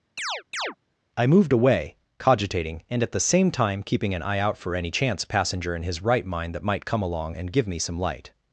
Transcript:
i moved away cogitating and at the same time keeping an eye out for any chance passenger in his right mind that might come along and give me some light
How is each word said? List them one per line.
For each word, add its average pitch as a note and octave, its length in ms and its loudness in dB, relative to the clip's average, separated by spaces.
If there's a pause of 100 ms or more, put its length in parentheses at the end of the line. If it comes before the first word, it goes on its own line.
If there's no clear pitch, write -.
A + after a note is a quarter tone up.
(1160)
i A#2+ 120 2
moved D#3 260 6
away A2 440 4 (220)
cogitating F2+ 720 0
and B2 140 -2
at A2+ 80 0
the - 80 -2
same F3+ 320 4
time G2+ 320 0
keeping G#2+ 320 0
an E2+ 80 -4
eye G2+ 160 -2
out G2+ 180 0
for F2 200 -6
any F2 160 -4
chance A#2+ 320 -2
passenger F#2 500 -2
in E2 80 -4
his E2+ 200 -4
right A#2 220 2
mind E2+ 300 -6
that E2 100 -8
might G2 220 -2
come A2 160 -2
along E2 340 -4
and F2 160 -8
give A#2 160 0
me F2 120 -4
some E2+ 200 -6
light D2+ 320 -4 (220)